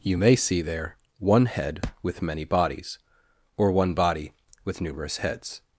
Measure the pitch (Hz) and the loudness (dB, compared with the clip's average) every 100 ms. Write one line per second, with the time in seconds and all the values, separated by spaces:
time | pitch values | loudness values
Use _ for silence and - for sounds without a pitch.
0 | 98 90 107 127 - 90 80 82 80 - | 0 4 6 4 4 -2 -2 -6 -8 -12
1 | _ _ 95 110 123 - 73 80 - - | _ _ 4 4 4 0 -4 -4 -8 -4
2 | 90 - 82 78 78 90 87 67 - - | -6 -4 -6 -6 0 0 0 -2 -12 -18
3 | _ _ _ _ _ - 101 92 92 87 | _ _ _ _ _ 0 2 4 2 2
4 | 87 78 76 _ _ - - 90 82 71 | 0 0 -8 _ _ -12 -10 -6 -6 -6
5 | 73 - 82 57 - - _ | -8 -6 -6 -6 -12 -18 _